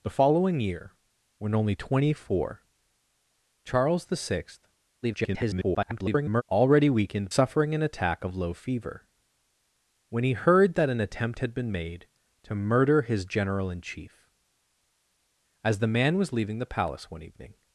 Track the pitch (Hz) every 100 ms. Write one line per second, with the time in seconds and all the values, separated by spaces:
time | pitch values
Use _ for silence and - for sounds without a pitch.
0 | - - 139 160 185 160 104 87 - _
1 | _ _ _ _ 107 110 107 98 - 135
2 | 147 151 - 92 67 - _ _ _ _
3 | _ _ _ _ _ _ - 127 139 175
4 | - 170 - 90 - - _ _ _ _
5 | 120 107 107 95 113 92 95 90 98 117
6 | 185 143 143 110 - 98 131 147 147 113
7 | 101 107 101 - 131 156 151 156 151 -
8 | 90 85 92 92 87 87 - 127 - -
9 | _ _ _ _ _ _ _ _ _ _
10 | _ 117 127 120 - 180 196 170 147 120
11 | 104 - 117 117 127 120 120 92 82 87
12 | - _ _ _ - 104 104 120 135 151
13 | 120 110 92 110 98 98 95 87 - -
14 | 92 _ _ _ _ _ _ _ _ _
15 | _ _ _ _ _ _ 110 101 110 113
16 | 139 185 190 117 104 110 123 - 82 69
17 | - 80 78 - - - _